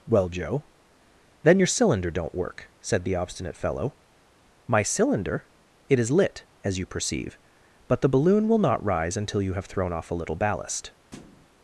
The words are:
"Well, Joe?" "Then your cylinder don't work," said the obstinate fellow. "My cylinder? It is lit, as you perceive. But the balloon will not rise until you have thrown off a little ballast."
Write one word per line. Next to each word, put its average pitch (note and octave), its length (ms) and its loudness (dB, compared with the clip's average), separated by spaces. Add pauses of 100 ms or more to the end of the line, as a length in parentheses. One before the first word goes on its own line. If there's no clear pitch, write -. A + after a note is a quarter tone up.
"Well, G2 220 2
Joe?" F2+ 420 -6 (720)
"Then F3+ 160 8
your F#3 100 4
cylinder A2+ 420 2
don't E2 260 -4
work," - 360 -6 (100)
said F#2+ 220 -2
the F#2 140 -2
obstinate F2+ 400 -6
fellow. D#2+ 400 -4 (680)
"My G#2+ 180 2
cylinder? F3 680 -2 (380)
It B2+ 100 6
is A#2 120 0
lit, F3 340 2 (180)
as F#2+ 140 -2
you F#2 80 -4
perceive. - 540 -6 (500)
But - 140 2
the C#3+ 60 2
balloon F3+ 420 4
will A3+ 100 4
not C#3 240 2
rise F2 320 -2
until G#2 260 -2
you F#2+ 120 -2
have F#2 140 -6
thrown F2+ 260 -2
off E2 180 -8
a F2+ 40 -2
little D#2+ 200 -4
ballast." - 560 -4 (720)